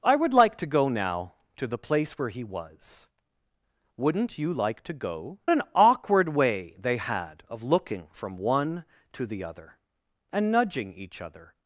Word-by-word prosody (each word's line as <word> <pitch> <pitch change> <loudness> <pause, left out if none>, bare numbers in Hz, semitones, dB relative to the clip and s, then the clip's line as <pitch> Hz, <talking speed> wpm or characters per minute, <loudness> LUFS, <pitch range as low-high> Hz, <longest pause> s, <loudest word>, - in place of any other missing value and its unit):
I 255 +3 +7
would 320 0 +1
like 230 -3 +7
to 175 - -5
go 140 -3 +2
now 90 -6 -3 0.2
to 130 - -4
the 120 0 -5
place 150 +4 -2
where 135 -5 -3
he 125 +3 -9
was. 80 - -13 0.9
Wouldn't 160 - -1
you 155 +3 -2
like 110 -9 -2
to 170 - -7
go 130 - -8
an 325 -4 +4
awkward 205 -7 +6
way 115 - +1
they 125 +4 0
had 90 -10 -6
of 115 0 -12
looking 120 - -1
from 90 +3 -11
one 145 - -1 0.3
to 125 - -6
the 100 -4 -8
other, 80 - -15 0.5
and 210 +2 +1
nudging 205 - 0
each 95 -1 -14
other. - - -15
125 Hz, 170 wpm, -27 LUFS, -, 0.9 s, I